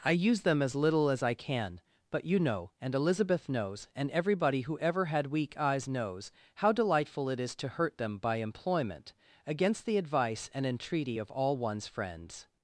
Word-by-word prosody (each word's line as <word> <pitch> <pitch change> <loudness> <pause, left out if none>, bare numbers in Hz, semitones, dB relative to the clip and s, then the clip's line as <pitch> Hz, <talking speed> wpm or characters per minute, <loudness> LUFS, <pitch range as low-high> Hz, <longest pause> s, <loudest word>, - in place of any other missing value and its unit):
I - - +4
use 200 +6 +4
them 160 -7 +4
as 135 - 0
little 150 0 +4
as 135 - -1
I 120 -2 +2
can, 110 -12 -4 0.3
but - - -3
you 190 +5 +3
know, 105 - 0
and 130 +2 -3
Elizabeth 180 +4 +2
knows, 105 -7 -4
and 140 +1 -2
everybody 165 -5 +2
who 155 +3 -5
ever 170 +4 +2
had 150 -3 0
weak 150 0 -2
eyes 135 -3 +1
knows, 105 -7 -5 0.2
how 210 +2 +5
delightful 150 - +2
it 130 -1 -2
is 125 0 -3
to 140 -3 -6
hurt 165 -5 0
them 110 -3 -3
by 115 +2 0
employment, 115 - -3 0.3
against 185 +9 +1
the 220 -2 +2
advice 135 - 0
and 135 0 -1
entreaty 125 0 -2
of 110 - -6
all 135 +1 +1
one's 105 -3 -3
friends. 85 -6 -8
140 Hz, 190 wpm, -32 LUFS, 120-165 Hz, 0.3 s, how